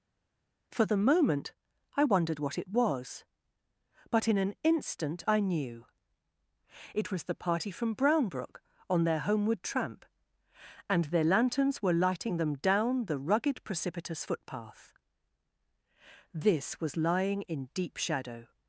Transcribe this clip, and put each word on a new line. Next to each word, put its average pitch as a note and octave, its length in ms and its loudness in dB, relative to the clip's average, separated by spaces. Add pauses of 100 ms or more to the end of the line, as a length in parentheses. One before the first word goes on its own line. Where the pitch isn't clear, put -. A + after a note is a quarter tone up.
(720)
For A3+ 120 2
the G3+ 120 2
moment G#3 580 2 (420)
I D4 80 4
wondered E3+ 360 2
what C#3+ 180 -2
it - 100 -6
was, F3+ 560 -2 (880)
but A3+ 180 2
in G#3 100 4
an F#3+ 160 0 (100)
instant F3+ 640 0
I G#3+ 120 2
knew; C#3+ 460 -2 (1080)
it - 180 -2
was F#3 120 -4
the F3+ 100 -4
party F3 360 -2
from A3+ 240 -4
Brownbrook B3 680 0 (260)
on E3+ 160 4
their D#3+ 160 2
homeward G#3 460 0
tramp, - 420 -4 (840)
and E3+ 180 2
their D#3+ 180 0
lanterns B3 580 2
were F3+ 120 2
lighting F3+ 420 0
them D#3 200 0
down G#3+ 500 0
the D3+ 120 -2
rugged G3+ 460 0
precipitous - 640 -6
footpath - 680 -8 (1400)
this D#3 440 2
was D#3 160 -2
lying F#3 460 2
in C#3 320 -6
deep F3+ 200 -2
shadow. B2+ 540 -6 (200)